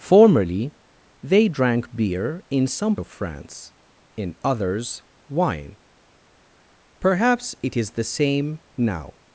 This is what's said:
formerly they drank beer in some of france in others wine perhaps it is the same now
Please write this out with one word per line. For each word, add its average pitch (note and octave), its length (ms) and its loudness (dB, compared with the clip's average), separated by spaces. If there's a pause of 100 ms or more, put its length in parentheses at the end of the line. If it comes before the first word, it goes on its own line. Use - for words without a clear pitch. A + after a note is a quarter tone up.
formerly B2 720 4 (480)
they G3 260 4
drank B2 480 0
beer A2 540 -2
in C3 200 2
some G#3 280 -2
of F2+ 80 -8
france - 680 -10 (440)
in F2+ 260 -6
others A2 600 -4 (260)
wine A2+ 480 -4 (1200)
perhaps G#3+ 640 0
it B2+ 160 -4
is A2 140 -2
the A#2 120 -4
same C#3+ 560 -2 (160)
now F#2+ 380 -2 (220)